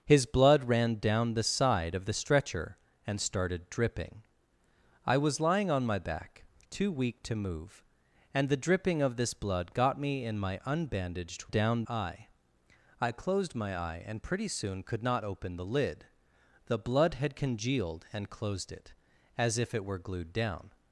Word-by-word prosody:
His 145 -4 +8
blood 135 +4 +8
ran 115 -1 +3
down 110 +2 +1
the 115 - +1
side 105 -9 +3
of 95 0 -4
the 110 - -2
stretcher 145 +2 +1 0.3
and 105 0 -3
started 90 -3 -2
dripping. 115 -1 -3 0.8
I 120 - +5
was 145 0 +2
lying 180 +5 +3
on 135 -3 +2
my 105 -4 +1
back, 85 - -8 0.2
too 200 +1 -1
weak 125 - -3
to 115 - -4
move, 90 -6 -7 0.5
and 135 0 +2
the 145 - +4
dripping 175 +3 +2
of 135 -3 +1
this 120 -1 +1
blood 95 -4 -3
got 130 +2 +3
me 140 -3 -2
in 110 -2 -3
my 95 -1 -3
unbandaged 90 - -4
down 115 +1 +1
eye. 110 -8 -5 0.7
I 120 -1 +1
closed 185 - -1
my 105 -5 -3
eye 85 -1 -6
and 110 0 -8
pretty 195 +4 -3
soon 95 - -4
could 115 +3 -6
not 125 -2 +1
open 95 -3 -7
the 90 0 -8
lid; 145 +9 -1 0.6
the - - 0
blood 150 +7 +3
had 145 +2 -3
congealed 120 - -2
and 105 -1 -7
closed 100 -5 -5
it, - - -17 0.4
as 120 -1 +2
if 120 0 -1
it 110 -4 -2
were 95 -1 -5
glued 85 -2 -8
down. 115 0 -3
115 Hz, 170 wpm, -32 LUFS, 95-135 Hz, 0.8 s, His